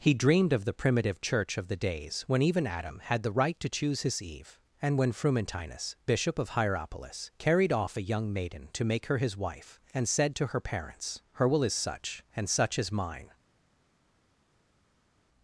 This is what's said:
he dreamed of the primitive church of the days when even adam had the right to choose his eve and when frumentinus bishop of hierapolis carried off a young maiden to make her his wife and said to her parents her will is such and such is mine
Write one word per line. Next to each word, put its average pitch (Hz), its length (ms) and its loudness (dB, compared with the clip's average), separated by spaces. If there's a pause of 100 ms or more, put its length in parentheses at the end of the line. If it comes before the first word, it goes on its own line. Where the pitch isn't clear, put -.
he 147 140 6
dreamed 151 360 6
of 107 140 2
the 117 80 -2
primitive 117 480 2
church - 380 0
of 95 80 -8
the 92 80 -2
days 80 500 -4
when 131 160 4
even 170 240 4
adam - 400 -6
had 120 160 0
the 110 100 -2
right 131 280 2
to - 100 -4
choose 147 320 -2
his - 180 -2
eve 80 400 -12 (220)
and 143 160 2
when 131 140 4
frumentinus 95 840 -2 (120)
bishop 127 320 0
of 123 100 -4
hierapolis - 880 -2
carried 175 340 4
off 110 280 0
a 95 100 -4
young 107 240 0
maiden 87 400 -6
to 123 140 0
make 113 220 0
her 139 100 2
his 113 180 0
wife 92 420 -8 (160)
and 123 140 0
said 143 280 2
to 143 100 0
her 123 140 -2
parents - 600 -8 (120)
her 127 120 2
will 139 180 2
is 104 100 0
such - 500 -8 (100)
and 104 140 -4
such - 300 0
is 98 120 -2
mine 90 420 -6 (2000)